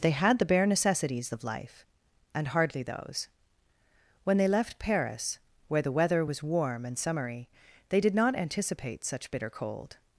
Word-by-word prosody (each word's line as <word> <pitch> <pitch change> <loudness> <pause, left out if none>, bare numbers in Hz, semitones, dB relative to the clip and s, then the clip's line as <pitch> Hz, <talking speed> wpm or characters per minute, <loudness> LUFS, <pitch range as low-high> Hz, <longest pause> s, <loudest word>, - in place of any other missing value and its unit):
They 165 - +5
had 200 - +5
the 205 - +4
bare 185 +1 +5
necessities 170 -11 +2
of 115 0 -8
life 110 -2 -8 0.5
and 150 -2 -2
hardly 145 -2 +1
those. - - -6 1.0
When 195 +1 +4
they 195 -1 +5
left 210 +4 +1
Paris, 210 -3 -1 0.3
where 150 0 +2
the 140 -2 -2
weather 165 +3 +3
was 145 -1 -4
warm 150 -7 -1
and 125 0 -8
summery, 125 -7 -3 0.4
they 195 - +5
did 215 0 +3
not 235 +4 +4
anticipate 180 - -4
such - - -5
bitter - - -4
cold. - - -9
165 Hz, 165 wpm, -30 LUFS, 135-195 Hz, 1.0 s, They